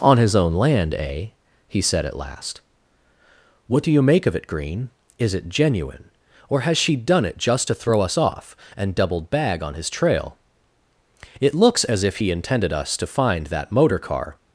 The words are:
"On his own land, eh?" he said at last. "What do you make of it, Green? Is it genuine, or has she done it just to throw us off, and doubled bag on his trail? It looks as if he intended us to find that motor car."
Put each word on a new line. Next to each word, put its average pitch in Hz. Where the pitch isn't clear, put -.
"On 135
his 110
own 87
land, 95
eh?" 73
he 101
said 82
at 67
last. 67
"What 143
do 165
you 147
make 143
of 85
it, -
Green? 82
Is 110
it 92
genuine, 92
or 135
has 160
she -
done 139
it 85
just -
to 117
throw 110
us 92
off, -
and 98
doubled 85
bag 113
on 76
his 80
trail? -
It 135
looks 147
as 101
if 98
he 101
intended 87
us 73
to -
find 92
that 76
motor 123
car." -